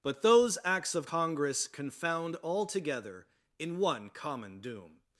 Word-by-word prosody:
But 140 -1 -4
those 235 -2 +8
acts 185 0 +1
of 160 -5 -2
Congress 150 -3 0
confound 165 +4 -4
all 185 +6 -2
together 145 - -5 0.3
in 170 +3 -6
one 110 - 0
common 115 -11 -9
doom. 100 -9 -13
160 Hz, 140 wpm, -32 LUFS, 130-175 Hz, 0.3 s, those